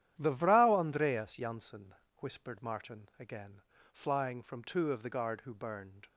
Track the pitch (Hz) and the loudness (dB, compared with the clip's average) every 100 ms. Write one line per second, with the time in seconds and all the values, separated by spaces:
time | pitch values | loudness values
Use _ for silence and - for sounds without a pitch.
0 | _ - 151 131 170 220 240 202 160 143 | _ -2 0 2 6 8 8 6 2 2
1 | 147 117 107 - 117 113 - 107 98 - | 2 2 -4 -6 -6 -6 -10 -14 -16 -20
2 | _ _ - - - 107 117 107 - 107 | _ _ -10 -8 -10 -8 -6 -6 -8 -16
3 | 104 _ 120 113 101 101 _ _ _ - | -16 _ -12 -12 -12 -18 _ _ _ -8
4 | 151 139 131 123 - 123 117 180 156 123 | -2 0 0 -6 -10 -12 -4 -2 0 -2
5 | 113 131 117 110 135 107 120 104 95 98 | -4 -2 -2 -4 -8 -10 -8 -8 -10 -18
6 | - | -20